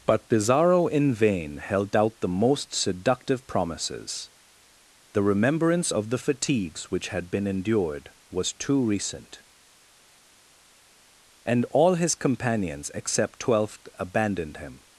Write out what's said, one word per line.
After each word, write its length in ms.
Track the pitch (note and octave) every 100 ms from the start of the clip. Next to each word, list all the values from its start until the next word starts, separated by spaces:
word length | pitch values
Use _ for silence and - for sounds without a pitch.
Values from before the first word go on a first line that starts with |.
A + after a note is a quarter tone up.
But 240 | - A2 _
Pizarro 580 | A2+ G#2 C3 F3 F3+ E3+
in 260 | D3 C#3+
vain 440 | A2 G#2+ F#2+ D2+ D2
held 380 | - G2+ G2+
out 260 | A2 A2 -
the 60 | F#2+
most 460 | F#2 A#2 C#3 -
seductive 760 | - - F2+ G2 B2 - B2+ -
promises; 800 | G#2 E2+ D2+ - A#1+ G#1+ - - - _ _ _ _ _ _ _
the 120 | G#2+
remembrance 720 | G2+ G2+ A#2 D#3 E3 F3 E3+
of 200 | G#2 G#2+
the 80 | B2+
fatigues 720 | - C#3 - C3 F2 - -
which 180 | F#2 -
had 220 | F#2 F2
been 160 | G#2 G2+
endured 640 | F#2+ F#2+ A2 E2 C#2+ - - _
was 240 | F2 F2+
too 300 | - - C#3
recent, 600 | A#2 G2+ - - - - - _ _ _ _ _ _ _ _ _ _ _ _ _ _ _ _ _ _ _
and 200 | - A#2+ A#2+
all 280 | C3 F3
his 220 | E3+ E3+ -
companions 760 | C#3+ A#2+ A#2+ A2+ F2+ C#2+ D2
except 460 | - - - G#2+ -
twelfth 480 | - A2 G#2+ - - -
abandoned 600 | F#2 A2 G#2+ F2+ D#2 -
him. 240 | D2 C2 -